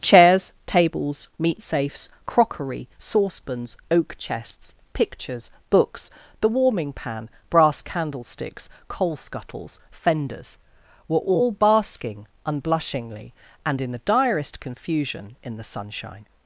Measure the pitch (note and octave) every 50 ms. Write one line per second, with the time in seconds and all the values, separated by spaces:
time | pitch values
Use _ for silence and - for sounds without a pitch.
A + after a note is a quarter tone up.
0 | - - G#3 F#3 F3 F3 F#3 F#3+ - - _ _ _ - - F3+ F3 D#3+ - D#3
1 | D3 C#3+ D3 - - - _ - D#3+ F3 D#3+ - - - - D3 C#3 C#3+ - -
2 | - - - _ _ - - - A3+ - - - C#3+ C3+ B2 B2 B2 _ _ -
3 | - - - G#3+ G3 F#3+ - - _ - B2+ A#2+ A#2+ A#2+ - - _ _ E3 F3
4 | D#3+ - - - - - B2 A2+ A2 - D3+ - - - - _ _ _ _ -
5 | - - - - - - B2+ A#2+ - - - - _ _ G3+ F#3+ - - - -
6 | - - - - - - - _ - A3 A3 C4 C4 C4 A3+ F#3+ D3+ C#3+ C#3 -
7 | - B2+ A2+ A2 A2+ A2+ _ - _ _ - E3 D#3+ D3+ C#3+ - - - - F3+
8 | E3 D3+ C#3 C3 A#2+ - - - A#2+ G#2+ - - - - - - - _ - -
9 | F#3 E3+ D#3 - - - - A2+ - - - A#2 E2+ - - - _ _ - -
10 | - F3 D#3+ D#3 C#3+ B2+ A#2 - - - - _ _ _ _ _ _ _ - _
11 | _ - D#3+ E3 - - F#3 E3 B3 B3 G#3 - G#3 G#3 G#3+ A3 G#3 - - -
12 | - A#2 G#2 G#2 G#2+ _ _ _ _ D3+ D3+ C#3+ C#3 D#3+ D#3+ E3 - - - C3
13 | A#2 A2+ A2 G#2 A#2+ A#2 - _ - - - _ _ D#3 C#3 C3 C3+ B2 B2 A#2+
14 | _ - G#3+ B3+ C4+ B3+ G#3 D#3 D3 - - - - C3 B2 - - - D#3+ D#3
15 | C#3+ - - - G#2 G2+ A#2+ _ - B2+ A2+ G#2+ A2 - - - G2+ G#2 G#2 -
16 | - G2+ F#2 G#2 G#2+ _ _ _ _